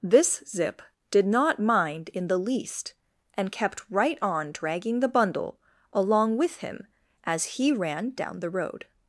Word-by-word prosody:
This 260 Hz, -, +6 dB
Zip -, -, -3 dB, 0.3 s
did 200 Hz, -1 st, +5 dB
not 255 Hz, +7 st, +3 dB
mind 165 Hz, -8 st, +2 dB
in 180 Hz, -1 st, -5 dB
the 185 Hz, -, +2 dB
least, 240 Hz, +8 st, -3 dB, 0.4 s
and 195 Hz, -1 st, -2 dB
kept 200 Hz, -2 st, -3 dB
right 220 Hz, +10 st, +2 dB
on 155 Hz, -8 st, -1 dB
dragging 175 Hz, +10 st, -3 dB
the 270 Hz, -, +3 dB
bundle 265 Hz, -, +1 dB, 0.3 s
along 215 Hz, +2 st, +3 dB
with 335 Hz, +4 st, 0 dB
him -, -, -10 dB, 0.4 s
as 165 Hz, -1 st, 0 dB
he 270 Hz, +3 st, +1 dB
ran 195 Hz, -, -2 dB
down 255 Hz, -, -7 dB
the 175 Hz, -1 st, -4 dB
road. 185 Hz, +1 st, -5 dB
205 Hz, 160 wpm, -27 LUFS, 180-245 Hz, 0.4 s, This